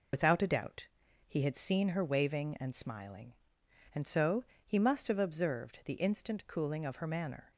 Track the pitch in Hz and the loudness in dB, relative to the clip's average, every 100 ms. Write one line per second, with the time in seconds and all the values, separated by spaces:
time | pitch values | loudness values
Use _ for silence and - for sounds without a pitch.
0 | _ - 156 170 190 131 - - - _ | _ 2 4 4 2 0 -2 -14 -20 _
1 | _ _ _ 151 139 - - 190 196 180 | _ _ _ 0 0 2 2 2 2 0
2 | 160 139 143 147 147 147 131 - - 107 | 0 2 2 0 -4 -4 -2 0 -2 -6
3 | 98 98 120 - _ _ _ _ - 147 | -12 -14 -16 -20 _ _ _ _ -10 -4
4 | 143 165 156 220 - - _ 202 226 277 | 0 2 4 2 -4 -20 _ 4 4 2
5 | - 196 190 160 170 123 113 - - - | 0 0 0 0 0 -2 -6 -12 -8 -2
6 | 196 208 - 214 - - 147 151 151 - | 0 0 -4 -8 -6 -2 -2 -2 -4 -6
7 | 160 165 160 - - | -4 -4 -4 -8 -14